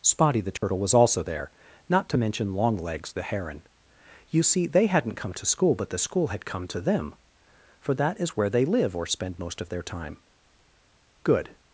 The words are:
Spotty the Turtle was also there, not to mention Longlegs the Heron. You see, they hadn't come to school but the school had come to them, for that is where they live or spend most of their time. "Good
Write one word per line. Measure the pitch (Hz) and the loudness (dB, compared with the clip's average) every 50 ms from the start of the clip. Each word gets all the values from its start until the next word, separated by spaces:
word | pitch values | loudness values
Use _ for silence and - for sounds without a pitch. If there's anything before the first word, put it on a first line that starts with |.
| - | 2
Spotty | - - - 160 151 131 113 | 2 4 4 2 4 4 0
the | 90 95 | -2 -2
Turtle | - - - 95 95 92 | -4 -4 -2 -2 0 0
was | 101 92 123 | 0 6 8
also | 120 120 120 - 90 | 8 8 8 4 -2
there, | 80 85 80 73 67 - _ _ - - - - _ | -2 -4 -6 -8 -8 -10 _ _ -20 -20 -20 -20 _
not | - 175 190 - - | 0 0 0 2 2
to | - | 0
mention | 127 117 107 101 - 110 98 95 | 0 0 0 0 -2 -4 -2 0
Longlegs | 95 110 117 110 90 82 85 80 76 - - | 2 2 2 2 0 -4 -6 -6 -8 -10 -8
the | - 92 | -8 -8
Heron. | 87 - - 101 90 78 76 78 _ _ _ _ _ _ _ _ - - - - - _ | -6 -4 -4 -4 -4 -6 -10 -12 _ _ _ _ _ _ _ _ -20 -20 -20 -20 -12 _
You | - 160 | 0 2
see, | 165 - - 185 175 | 2 4 2 2 0
they | - 143 180 226 | 4 4 4 4
hadn't | 202 190 160 - 113 101 | 6 2 2 2 0 -6
come | - - 98 90 | -6 -8 -8 -8
to | - - | -6 -4
school | - - - 185 175 123 | -4 0 2 4 2 4
but | 107 101 - | 2 -2 -4
the | - 87 | -2 -4
school | - - - 185 165 113 | -4 -2 0 0 0 0
had | 92 - - | -4 -8 -8
come | - - 92 90 87 | -8 -8 -8 -8 -6
to | - 92 | -6 -4
them, | 92 160 202 160 80 73 - _ _ _ _ _ _ _ _ _ _ _ _ _ | 0 0 0 0 -2 -6 -10 _ _ _ _ _ _ _ _ _ _ _ _ _
for | - - 135 | -4 -4 0
that | 131 143 156 185 - | 0 0 -2 0 -2
is | 185 160 - | -6 -4 0
where | - 104 101 | 0 0 2
they | 104 120 131 | 2 2 2
live | 151 208 254 180 104 90 | 2 2 0 0 0 -2
or | 87 85 | -4 -4
spend | - - - 95 92 87 87 | -4 -4 -6 -4 -8 -6 -8
most | 87 85 - - | -8 -10 -8 -8
of | 90 - | -8 -6
their | 90 87 | -6 -8
time. | 85 - - 87 80 76 - - _ _ _ _ _ _ _ _ _ _ _ _ _ _ _ _ _ _ _ _ | -6 -8 -8 -8 -8 -10 -12 -14 _ _ _ _ _ _ _ _ _ _ _ _ _ _ _ _ _ _ _ _
"Good | _ - 131 87 - - - _ _ _ | _ 2 2 2 0 -6 -16 _ _ _